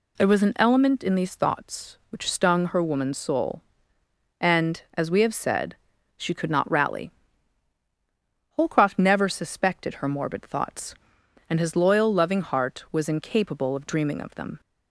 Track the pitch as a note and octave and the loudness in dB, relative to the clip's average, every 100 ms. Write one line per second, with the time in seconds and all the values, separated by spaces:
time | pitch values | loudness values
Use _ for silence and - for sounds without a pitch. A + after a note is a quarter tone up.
0 | _ - G3 G3+ G3+ - A3+ C4 C4+ C4+ | _ 0 4 4 2 4 4 4 4 2
1 | F#3+ F#3+ F#3 - D3+ - - - - - | 0 0 -2 -2 -2 -2 -10 -14 -14 -20
2 | _ - - - F#3 F3 F3 F#3 E3 C#3 | _ -10 -8 0 2 2 0 -2 -2 -2
3 | C3+ C#3 - C3 E2+ - _ _ _ _ | -4 -4 -2 -2 -2 -6 _ _ _ _
4 | _ _ _ _ F3 E3+ E3 E3 _ - | _ _ _ _ 2 4 2 -4 _ -4
5 | D#3+ F#3 A3+ - - G#2+ C#2 - _ _ | 0 2 0 0 -2 -2 -4 -10 _ _
6 | _ _ - F3 D#3 D3 - D#3 C#3+ G#1 | _ _ -6 -4 -2 -2 0 0 0 -4
7 | - _ _ _ _ _ _ _ _ _ | -12 _ _ _ _ _ _ _ _ _
8 | _ _ _ _ _ - E4 - G3+ - | _ _ _ _ _ -2 2 4 4 4
9 | F#3+ G3+ G3 - E3+ - F#3+ - - - | 2 4 0 -2 -10 -2 -2 -2 -10 -6
10 | C#3 C#3+ C#3 - - C#3+ - - - - | -6 -4 -6 -8 -8 -6 -6 -8 -16 -16
11 | _ _ _ _ _ E3 E3 F3+ F3 G#3 | _ _ _ _ _ -2 0 2 4 4
12 | A3 F#3+ E3+ G3 - C3 B2+ - - D#3+ | 2 2 2 0 -2 -2 -2 -6 -6 -4
13 | D#3 D#3 - A3+ G#3 - C3 C#3 C#3+ D#3+ | -2 -4 -2 -2 -2 -4 -4 -4 -4 -2
14 | D3 D3+ - - - D#3+ _ _ _ | -2 -4 -10 -10 -10 -12 _ _ _